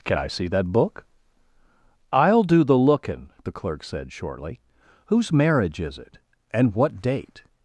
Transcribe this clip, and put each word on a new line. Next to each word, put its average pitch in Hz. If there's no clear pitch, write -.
"Can 87
I 69
see 90
that 92
book?" 131
"I'll 190
do 170
the 131
lookin'," 127
the -
clerk 80
said 67
shortly. 71
"Whose 220
marriage 143
is 73
it? -
And 113
what 107
date?" -